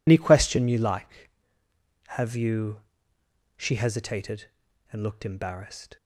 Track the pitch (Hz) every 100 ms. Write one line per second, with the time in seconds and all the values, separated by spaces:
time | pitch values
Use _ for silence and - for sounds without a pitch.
0 | - 160 - 151 - 139 120 120 110 90
1 | - - - _ _ _ _ _ _ _
2 | - - 117 120 113 113 107 104 _ _
3 | _ _ _ _ _ _ - 113 117 110
4 | - 107 98 107 - _ _ _ _ 110
5 | 104 104 107 92 92 90 98 - - -